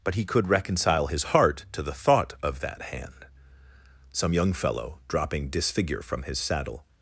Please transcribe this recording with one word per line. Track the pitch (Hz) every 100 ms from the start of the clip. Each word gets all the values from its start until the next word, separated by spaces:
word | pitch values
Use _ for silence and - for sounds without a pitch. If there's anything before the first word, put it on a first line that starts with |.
But | -
he | 95
could | 101 120 95
reconcile | 98 - 90 92 80 73
his | 78 -
heart | 160 90 71 -
to | -
the | 71
thought | 69 - 135 67 -
of | 73 67
that | - -
hand | - 62 - - - - - - - - - - - -
some | 82
young | 85 92
fellow | 90 67 57 57 - -
dropping | 78 71 76 69
disfigure | 76 - - 82 57
from | - -
his | 67 67
saddle. | - 78 64 60 _ _